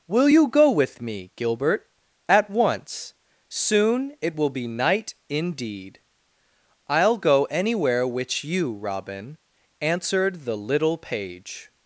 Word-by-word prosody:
Will 245 +10 +4
you 305 +1 +7
go 295 +3 +6
with 140 - 0
me, 100 -6 -9
Gilbert, 115 -1 -1 0.4
at 205 +3 +5
once? 235 +4 -2 0.3
Soon 235 +6 +2
it 165 -1 -4
will 150 -1 0
be 130 -3 -7
night 155 - -1
indeed." 125 - -6 0.9
"I'll 180 +11 +4
go 140 -8 +4
anywhere 170 - 0
which 125 +2 -3
you, 165 -5 -2
Robin," 100 +5 -9 0.4
answered 175 +1 0
the 115 -3 -4
little 150 +10 0
page. 95 - -9
150 Hz, 120 wpm, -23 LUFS, 120-200 Hz, 0.9 s, you